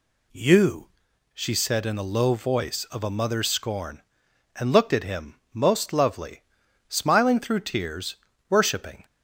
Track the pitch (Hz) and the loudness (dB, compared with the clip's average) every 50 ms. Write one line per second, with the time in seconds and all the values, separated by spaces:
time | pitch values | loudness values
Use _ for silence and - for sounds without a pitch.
0 | _ _ _ _ _ _ - - 113 135 175 202 202 139 110 - - _ _ _ | _ _ _ _ _ _ -16 -4 4 6 6 8 6 4 0 -4 -16 _ _ _
1 | _ _ _ _ _ _ _ - - - 113 - - - 120 110 107 113 107 104 | _ _ _ _ _ _ _ -8 -4 -2 -2 -2 0 0 0 0 0 -2 -4 -4
2 | 98 95 98 117 120 127 123 110 - 131 131 120 107 73 - - - - - 113 | -6 -2 0 2 2 2 2 0 -2 -2 -2 -2 -2 -4 -8 -10 -10 -10 -8 -6
3 | 107 104 101 107 113 113 117 113 107 - - - - 117 107 98 87 76 76 73 | -6 -4 -2 -2 -2 -2 -2 -2 -2 -2 -2 -2 -4 -4 -6 -6 -6 -8 -12 -14
4 | _ _ _ _ _ _ _ _ _ _ _ - 127 123 143 220 226 - 143 113 | _ _ _ _ _ _ _ _ _ _ _ -4 -2 6 6 4 4 4 -2 -2
5 | 90 98 98 85 78 73 - _ _ _ _ 110 127 175 220 - - - - 151 | -2 -4 -6 -6 -8 -12 -20 _ _ _ _ 2 2 2 2 2 -2 -2 0 2
6 | 143 117 - - 80 67 - - _ _ _ _ _ _ _ _ _ _ - - | 2 2 0 -4 -12 -12 -14 -18 _ _ _ _ _ _ _ _ _ _ -6 -4
7 | - 151 165 208 240 254 247 233 - - 220 202 - - - 110 90 80 78 90 | 0 2 4 4 4 4 2 0 0 -2 -4 -4 -4 -4 -4 -4 -4 -4 -6 -8
8 | 92 - - _ _ _ _ _ _ _ 190 214 208 - - - - 87 - - | -10 -10 -12 _ _ _ _ _ _ _ 2 2 2 2 -2 -6 -8 -12 -16 -18
9 | - _ _ _ | -20 _ _ _